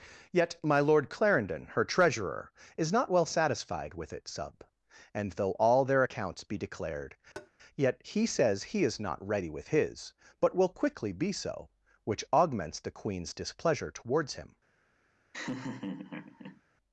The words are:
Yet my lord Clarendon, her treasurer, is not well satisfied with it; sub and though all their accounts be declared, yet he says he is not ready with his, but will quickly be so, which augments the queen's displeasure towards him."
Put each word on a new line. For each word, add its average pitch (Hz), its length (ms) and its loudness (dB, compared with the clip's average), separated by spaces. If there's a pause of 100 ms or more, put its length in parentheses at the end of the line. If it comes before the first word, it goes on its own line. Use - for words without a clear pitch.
(300)
Yet 170 320 2
my 147 160 6
lord 147 320 6
Clarendon, 107 540 2 (100)
her 113 100 4
treasurer, 107 640 2 (240)
is 160 160 -2
not 226 200 0
well 175 160 4
satisfied 92 720 -2
with 80 180 -8
it; - 160 -12
sub - 340 -10 (500)
and 104 200 -4
though 98 260 0
all 120 240 6
their 131 200 4
accounts 101 440 -2
be 101 140 -6
declared, 80 580 -6 (600)
yet 127 300 0
he 220 200 0
says 107 360 2 (100)
he 202 120 0
is 113 140 0
not 95 240 -4
ready 98 280 -2
with 73 180 -10
his, 113 460 0 (240)
but - 160 2
will 180 140 4
quickly - 420 -2
be 165 220 -2
so, - 380 -8 (340)
which 107 180 -4 (100)
augments 127 460 2
the - 140 -8
queen's 90 400 -6
displeasure 92 580 -4
towards 139 440 -4
him." - 200 -16 (2500)